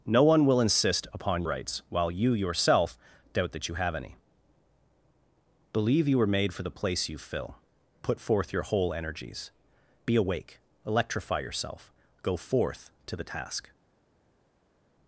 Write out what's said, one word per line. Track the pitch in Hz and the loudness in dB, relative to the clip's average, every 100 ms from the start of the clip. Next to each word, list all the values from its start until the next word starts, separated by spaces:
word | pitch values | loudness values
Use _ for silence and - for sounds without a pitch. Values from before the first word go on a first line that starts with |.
No | - 117 | 4 6
one | 151 160 | 8 8
will | 139 123 | 6 6
insist | 113 - 101 87 - | 4 2 2 0 -4
upon | - 101 87 | -6 -2 -2
rights | 82 67 - - _ | -2 -4 -6 -12 _
while | 87 85 | -2 -2
you | 90 120 | 0 0
yourself | 113 95 82 - 120 85 - - - _ | 2 0 0 2 4 2 -4 -20 -20 _
doubt | - 87 | -4 -4
that | 78 - | -6 -8
you | 85 | -4
have | 90 | -4
any. | 78 58 - _ _ _ _ _ _ _ _ _ _ _ _ _ _ _ | -4 -10 -18 _ _ _ _ _ _ _ _ _ _ _ _ _ _ _
Believe | 110 107 151 143 | -2 2 2 4
you | 131 | 2
were | 104 | 4
made | 98 101 | 2 0
for | - | -4
the | 87 | -10
place | - 98 90 - | -4 -4 -2 -6
you | 73 | -8
fill. | - 76 58 - _ _ _ _ | -8 -8 -8 -14 _ _ _ _
Put | - 120 | -4 -4
forth | - 104 - | 0 0 2
your | 98 | -4
whole | 85 104 90 | 0 0 0
energies. | 82 80 78 60 - - _ _ _ _ _ - | -2 -6 -8 -12 -12 -16 _ _ _ _ _ 0
Be | 117 | 2
awake, | 95 85 - - _ _ 110 | 2 -2 -6 -20 _ _ -2
electrify | 110 - 104 - 78 | -2 -2 -6 -4 -6
yourself; | 62 - - - - _ _ _ | -4 -10 -10 -12 -18 _ _ _
go | - 92 | -4 -4
forth | - 131 85 - - _ - | -2 0 0 -4 -20 _ -12
to | 87 | -10
the | |
task. | 82 76 62 - - _ _ _ _ _ _ _ _ _ _ _ _ _ | -8 -10 -10 -12 -14 _ _ _ _ _ _ _ _ _ _ _ _ _